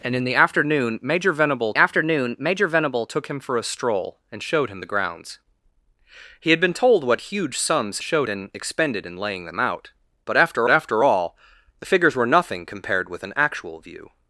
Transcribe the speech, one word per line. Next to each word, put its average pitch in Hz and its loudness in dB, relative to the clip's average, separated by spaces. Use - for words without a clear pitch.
And 123 -4
in 127 -2
the 123 -2
afternoon 147 2
Major 175 0
Venable 139 0
afternoon 160 2
Major 190 0
Venable 147 0
took - -6
him 143 -8
for 131 -4
a 110 0
stroll 98 -4
and 107 -12
showed 143 0
him 95 -12
the 90 -12
grounds. 90 -4
He 160 0
had 165 6
been 180 2
told 226 4
what 117 2
huge 185 -6
sums 117 -2
showed 143 0
been 98 -6
expended 104 -4
in 87 -12
laying 92 -6
them 82 -8
out; 107 -4
but 110 -2
after 127 4
after 131 4
all, 98 2
the - -14
figures 170 4
were 123 2
nothing 120 2
compared 92 -4
with 87 -10
an 98 -10
actual 95 -4
view. 82 -20